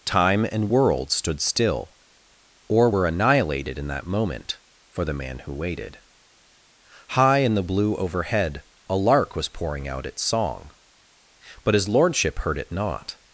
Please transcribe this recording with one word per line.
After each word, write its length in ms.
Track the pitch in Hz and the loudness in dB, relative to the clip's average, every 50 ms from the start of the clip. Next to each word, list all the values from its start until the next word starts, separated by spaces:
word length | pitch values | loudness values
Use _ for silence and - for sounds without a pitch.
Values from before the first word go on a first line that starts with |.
| _ | _
Time 400 | - - 95 87 92 98 104 110 - | 0 2 4 4 4 4 2 0 0
and 180 | - 110 107 101 | -2 -2 0 2
world 440 | 113 131 139 104 73 64 67 - | 2 4 4 4 2 0 -2 -4
stood 280 | - - - 87 78 73 | -4 -4 -2 -4 -4 -2
still, 560 | - - - - 117 104 76 57 50 - _ _ _ _ _ _ _ _ _ _ _ _ _ _ _ - | -2 -2 0 2 0 2 0 -2 -6 -10 _ _ _ _ _ _ _ _ _ _ _ _ _ _ _ 0
or 220 | 107 113 120 | 4 4 4
were 180 | 120 101 95 90 | 6 4 4 2
annihilated 720 | 85 82 87 104 123 143 139 104 78 71 67 69 69 65 71 | 2 2 2 2 4 4 4 2 0 -2 -4 -4 -6 -8 -6
in 80 | 71 | -6
that 200 | 71 69 71 - | -6 -6 -8 -6
moment 520 | 85 92 107 110 90 65 50 - - - - _ _ _ _ _ _ | -4 -2 -2 -2 -2 -4 -8 -8 -10 -12 -12 _ _ _ _ _ _
for 160 | - - 85 | -6 -4 -4
the 80 | 76 73 | -4 -4
man 260 | 69 67 65 65 64 | -6 -6 -8 -10 -12
who 140 | - - 69 | -10 -10 -8
waited. 460 | 71 82 90 82 - 53 - - - - _ _ _ _ _ _ _ _ _ _ _ _ _ _ _ _ _ - - - - | -6 -6 -6 -6 -8 -10 -12 -14 -20 -20 _ _ _ _ _ _ _ _ _ _ _ _ _ _ _ _ _ -20 -20 -18 -4
High 300 | - 131 131 135 135 139 | 0 2 4 4 4 4
in 160 | 135 120 110 | 4 2 2
the 80 | 101 92 | 0 0
blue 320 | 87 92 98 104 107 104 | 0 0 0 2 0 0
overhead 680 | - 95 87 90 90 85 - 120 107 92 80 71 - - _ _ _ _ - | -2 -4 -4 -2 -4 -4 -2 0 0 0 -2 -4 -8 -14 _ _ _ _ -4
a 60 | 95 | -2
lark 400 | 98 98 110 135 143 104 - - | 0 4 4 4 4 2 0 -4
was 140 | 85 73 - | -8 -8 -8
pouring 380 | - - 87 78 73 69 69 | -8 -6 -6 -4 -4 -6 -6
out 200 | 69 65 67 67 | -6 -8 -6 -8
its 140 | - - - | -8 -8 -6
song; 500 | - - - 113 107 73 57 50 50 69 - _ _ _ _ _ _ _ _ _ _ _ _ _ - - - - - | -4 -2 -2 0 -2 -2 -4 -8 -16 -20 -20 _ _ _ _ _ _ _ _ _ _ _ _ _ -20 -20 -20 -4 0
but 120 | 113 104 | 2 2
his 140 | 104 92 104 | 2 2 4
lordship 500 | 104 131 165 180 - - - 76 - - | 4 4 4 4 2 0 -2 0 -2 -2
heard 200 | - 78 76 76 | -2 -2 -2 -2
it 120 | - - | -4 -6
not. 460 | 85 92 107 101 67 53 - - - - _ _ | -4 -4 -4 -4 -4 -6 -10 -14 -16 -16 _ _